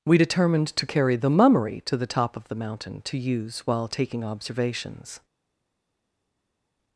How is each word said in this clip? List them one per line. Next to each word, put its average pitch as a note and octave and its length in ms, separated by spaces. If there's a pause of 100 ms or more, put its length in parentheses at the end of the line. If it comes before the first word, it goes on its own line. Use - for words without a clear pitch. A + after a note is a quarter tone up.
We E3 140
determined E3 600
to - 80
carry C3 320
the B2+ 120
"Mummery" D3+ 520
to - 160
the A#2+ 100
top A#2+ 300
of A2 100
the G#2+ 80
mountain G#2+ 460
to - 160
use A#2+ 500
while A#2 220
taking B2 340
observations. A2+ 960 (1800)